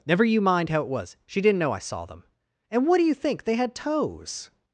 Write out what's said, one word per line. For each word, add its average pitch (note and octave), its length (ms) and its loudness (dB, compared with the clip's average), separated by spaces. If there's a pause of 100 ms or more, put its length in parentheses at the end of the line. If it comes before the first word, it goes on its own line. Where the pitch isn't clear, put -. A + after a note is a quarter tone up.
'Never F3+ 200 4
you A3 160 2
mind F3 280 2
how D#3 120 0
it A#2+ 60 -6
was. A#2+ 380 -8
She - 160 -4
didn't G3+ 180 4
know D3+ 120 0
I G2 80 -4
saw F2 260 -8
them. F2 180 -18 (480)
And B3 140 0
what F4+ 120 4
do E4+ 60 4
you D#4+ 100 2
think! C4 300 -4
they A3+ 120 0
had B3 200 -2
toes!' F3+ 760 -6 (240)